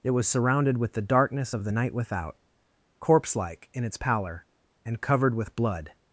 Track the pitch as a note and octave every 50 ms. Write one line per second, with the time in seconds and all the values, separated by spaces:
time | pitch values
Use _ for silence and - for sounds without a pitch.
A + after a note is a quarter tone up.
0 | - B2 B2+ B2 A#2 - - B2+ A#2+ B2+ C3 C#3+ C#3+ C#3 C3 A#2 A#2 A2 - A2+
1 | G#2 G2 C3 B2+ C#3 - - C#3 C3 - - G#2+ G2+ G#2+ G#2 A2+ B2 B2 - A#2+
2 | A#2 - G#2+ F2+ E2 D2+ - _ _ _ _ _ _ _ _ _ _ _ _ _
3 | - - D#3+ D#3 - - - A2+ F#2 E2+ E2 _ - _ - B2+ A#2+ A2 - -
4 | - C3+ A#2 G#2+ G2 F2 E2 E2+ - _ _ _ _ _ _ _ _ A2+ A2+ A2
5 | - - C#3+ B2+ C3 C3 A#2 A2+ G#2+ - _ - A#2 A2 F#2+ E2+ D2+ - - _
6 | _ _